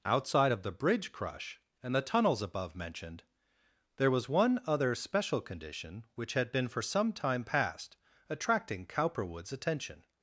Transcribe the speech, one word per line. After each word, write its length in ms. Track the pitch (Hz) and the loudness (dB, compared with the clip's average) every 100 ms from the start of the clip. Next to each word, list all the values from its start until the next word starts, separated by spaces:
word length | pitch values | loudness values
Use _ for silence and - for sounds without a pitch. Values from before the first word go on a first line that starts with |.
Outside 480 | - 127 - 147 135 | 4 2 4 4 4
of 140 | 110 | 2
the 80 | 98 | -2
bridge 400 | 87 151 226 - | 0 2 2 -2
crush 500 | - 87 78 - - _ _ | -6 -6 -6 -12 -14 _ _
and 100 | 123 | 0
the 80 | 131 | 0
tunnels 400 | 135 233 214 117 | 2 4 4 2
above 320 | 98 98 90 | -2 -4 -6
mentioned, 520 | 85 85 - 82 82 _ _ _ _ _ _ _ - | -6 -8 -8 -10 -12 _ _ _ _ _ _ _ 2
there 140 | 135 | 4
was 180 | 127 117 | 4 2
one 320 | 160 240 247 | 4 4 2
other 300 | - 147 131 | 2 2 2
special 460 | 120 - 202 202 135 | 0 0 -2 0 -2
condition 640 | - 87 78 - 80 98 110 | -2 -10 -8 -10 -10 -12 -12
which 200 | - 117 | -8 -2
had 180 | 135 117 | 0 0
been 160 | 135 123 | 0 0
for 140 | 120 | -2
some 280 | - 196 220 | 0 0 0
time 320 | - 143 127 | 0 -2 -2
past 540 | 117 147 101 78 - - _ _ _ | 0 0 0 -4 -16 -18 _ _ _
attracting 580 | 156 - 226 - 95 92 | -4 2 0 0 -8 -4
Cowperwood's 640 | - 165 - 95 85 87 | -2 0 0 -4 -6 -8
attention. 540 | 135 - 156 - - _ _ | -4 -2 -2 -6 -14 _ _